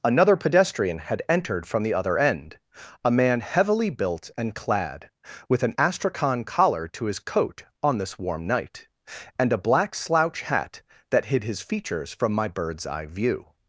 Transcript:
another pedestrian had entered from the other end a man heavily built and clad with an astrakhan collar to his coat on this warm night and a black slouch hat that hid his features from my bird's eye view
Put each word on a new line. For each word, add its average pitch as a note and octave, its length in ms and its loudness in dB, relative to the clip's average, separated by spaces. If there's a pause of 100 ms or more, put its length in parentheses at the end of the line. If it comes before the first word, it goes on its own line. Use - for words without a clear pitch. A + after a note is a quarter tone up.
another E3 320 6
pedestrian C#3+ 600 2
had D#2+ 320 -4
entered A2 380 0
from G#2+ 160 0
the A2 100 0
other F#2 240 0
end F2 400 0 (480)
a A#2+ 60 6
man B2 280 4
heavily G#3 520 2
built F#2 440 -4
and A2+ 200 -4
clad F2 560 -4 (380)
with B2+ 120 4
an A2 160 0
astrakhan C#3+ 680 0
collar G2+ 420 2
to - 160 -8
his G#2 160 -2
coat - 460 -2 (180)
on C#3 140 2
this F#2+ 200 -6
warm E2+ 300 -4
night - 400 -4 (500)
and B2+ 140 4
a G2+ 140 0
black D3+ 280 2
slouch D#3+ 480 0
hat - 400 -4 (300)
that A#2+ 140 4
hid B2 180 0
his G#2+ 160 -6
features F2 540 -6
from A2 180 0
my G#2+ 160 0
bird's E2+ 380 -6
eye D2+ 220 -6
view G2 400 -2 (220)